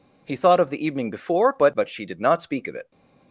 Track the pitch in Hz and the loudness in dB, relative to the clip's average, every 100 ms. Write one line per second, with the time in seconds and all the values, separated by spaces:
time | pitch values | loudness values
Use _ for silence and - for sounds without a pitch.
0 | _ _ - 135 180 180 156 139 156 135 | _ _ -10 0 4 4 2 -2 -4 -4
1 | 113 104 - 175 240 269 147 127 104 - | -6 -8 -4 0 0 4 2 2 -4 -6
2 | 98 87 117 165 - 135 - 64 - _ | -12 -2 0 0 -2 -6 -8 -14 -16 _
3 | _ _ _ | _ _ _